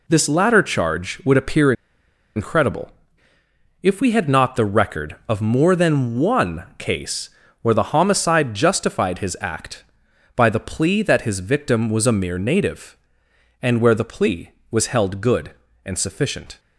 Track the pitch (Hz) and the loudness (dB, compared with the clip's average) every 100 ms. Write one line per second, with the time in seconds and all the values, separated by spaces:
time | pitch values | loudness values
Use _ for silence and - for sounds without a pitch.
0 | _ 160 - 156 214 220 - - 82 80 | _ 2 2 2 0 -2 -4 -2 -2 -4
1 | 90 - - 135 - 160 143 120 _ _ | -8 -6 2 2 2 2 2 0 _ _
2 | _ _ _ 107 - 165 123 87 - _ | _ _ _ -8 -2 0 0 -2 -12 _
3 | _ _ _ _ _ _ _ _ 180 196 | _ _ _ _ _ _ _ _ -2 2
4 | 269 220 151 135 127 - 104 104 98 - | 0 2 2 2 2 0 2 2 0 -4
5 | 76 - - 104 107 123 165 180 170 143 | -8 -10 -6 -2 0 2 4 4 2 2
6 | 123 117 175 247 98 80 - - - 82 | 0 0 0 0 -2 -4 -12 -10 -4 -4
7 | 71 - - _ _ _ 113 110 101 151 | -4 -10 -10 _ _ _ 0 2 2 2
8 | 196 190 - 165 139 101 160 - 208 - | 2 0 2 0 0 0 0 0 -4 -2
9 | 95 90 98 - 98 80 - - _ _ | -4 -2 -6 -6 -8 -8 -12 -18 _ _
10 | _ _ _ - 117 107 - - 160 202 | _ _ _ 2 2 2 -6 -2 0 0
11 | 202 139 120 98 92 143 - 113 113 110 | 2 0 0 -6 -2 -4 0 0 0 0
12 | 117 107 90 90 104 185 113 76 - _ | 2 0 -2 -4 0 0 -2 -6 -18 _
13 | _ _ _ _ _ _ 127 117 117 110 | _ _ _ _ _ _ 0 4 4 4
14 | 113 - - 87 90 _ _ 113 - 123 | 0 -2 -2 -2 -10 _ _ -2 0 0
15 | 98 98 120 101 69 - _ _ - 92 | 0 0 0 0 -2 -20 _ _ -10 -6
16 | 95 - 143 - - - _ | -6 -4 -4 -4 -14 -20 _